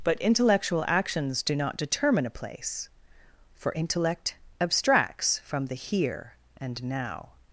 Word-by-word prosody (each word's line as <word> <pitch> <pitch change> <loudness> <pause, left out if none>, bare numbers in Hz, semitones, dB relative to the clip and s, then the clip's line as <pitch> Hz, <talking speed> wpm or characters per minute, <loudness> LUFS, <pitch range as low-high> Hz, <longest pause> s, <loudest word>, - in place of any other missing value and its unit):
But 165 - +1
intellectual 205 -6 +4
actions 160 -7 +1
do 150 - +1
not 140 -2 -2
determine 195 - +2
a 120 - -6
place, - - -7 0.7
for - - -4
intellect 165 +1 -1 0.2
abstracts 270 - +4
from 140 -2 -4
the 130 - -7
"here" 175 - -3 0.2
and 125 -2 -8
"now." 125 -2 -6
165 Hz, 130 wpm, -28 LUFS, 135-190 Hz, 0.7 s, intellectual